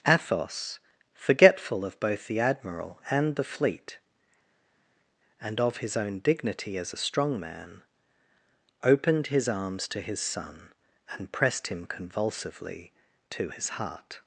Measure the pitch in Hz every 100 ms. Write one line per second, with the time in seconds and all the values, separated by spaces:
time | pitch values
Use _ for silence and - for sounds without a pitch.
0 | - 160 - 90 - - - - _ _
1 | _ _ - 131 185 185 - 104 95 -
2 | 107 101 - 110 120 139 95 85 - 87
3 | - 139 151 147 139 - 139 - - -
4 | _ _ _ _ _ _ _ _ _ _
5 | _ _ _ _ 110 107 120 - 113 120
6 | 104 95 143 160 117 95 - 95 87 -
7 | - - 147 117 82 85 87 90 _ _
8 | _ _ _ _ _ _ _ _ 123 139
9 | 165 160 143 139 120 98 95 95 - 110
10 | 98 101 - 92 78 78 85 _ _ _
11 | - - 95 - 131 - - 113 - -
12 | 90 - 107 - 85 - 87 85 87 _
13 | _ _ _ - 87 - - - 98 78
14 | _ -